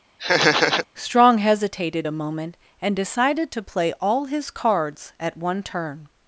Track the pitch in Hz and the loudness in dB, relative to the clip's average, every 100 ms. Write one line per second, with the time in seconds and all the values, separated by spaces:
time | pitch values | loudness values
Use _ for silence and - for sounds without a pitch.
0 | _ _ - 170 151 147 160 - - - | _ _ 0 4 4 4 2 0 -4 -12
1 | - 240 240 226 208 214 208 - 165 160 | 0 6 6 6 2 2 0 -4 -4 -2
2 | 151 156 151 156 160 - _ _ 196 190 | -4 -4 -4 -6 -8 -12 _ _ -2 -2
3 | 196 240 262 302 320 233 190 190 170 - | -2 0 0 0 -4 -6 -6 -2 -2 0
4 | 196 247 277 294 277 - 233 190 151 151 | 0 0 -2 -6 -6 -2 0 2 -2 -6
5 | - _ 165 160 170 190 196 180 160 143 | -20 _ -8 -4 -4 -4 -6 -6 -6 -10
6 | 151 _ | -16 _